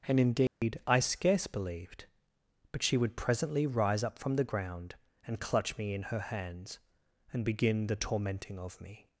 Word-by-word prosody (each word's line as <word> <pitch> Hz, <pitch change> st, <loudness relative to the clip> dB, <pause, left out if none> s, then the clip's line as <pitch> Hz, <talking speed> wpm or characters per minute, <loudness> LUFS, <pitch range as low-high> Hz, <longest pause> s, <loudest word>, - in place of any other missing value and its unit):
And 135 Hz, -1 st, +5 dB
indeed 125 Hz, -2 st, +2 dB
I 125 Hz, 0 st, +7 dB
scarce 185 Hz, +8 st, +3 dB
believed 90 Hz, -, -8 dB, 0.7 s
but -, -, -5 dB
she -, -, +5 dB
would 120 Hz, -4 st, +1 dB
presently 145 Hz, +4 st, +1 dB
rise 105 Hz, -5 st, +2 dB
up 120 Hz, -, -3 dB
from 135 Hz, -1 st, -2 dB
the 140 Hz, -, +3 dB
ground 90 Hz, -5 st, -6 dB, 0.3 s
and -, -, -6 dB
clutch -, -, 0 dB
me 105 Hz, -2 st, -4 dB
in 100 Hz, 0 st, -4 dB
her 115 Hz, +2 st, -4 dB
hands, 95 Hz, -3 st, -7 dB, 0.5 s
and 120 Hz, -, -2 dB
begin 110 Hz, -1 st, +1 dB
the 110 Hz, -1 st, -1 dB
tormenting 100 Hz, -2 st, -3 dB
of 90 Hz, 0 st, -11 dB
me. 100 Hz, +3 st, -16 dB
110 Hz, 170 wpm, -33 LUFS, 100-125 Hz, 0.7 s, I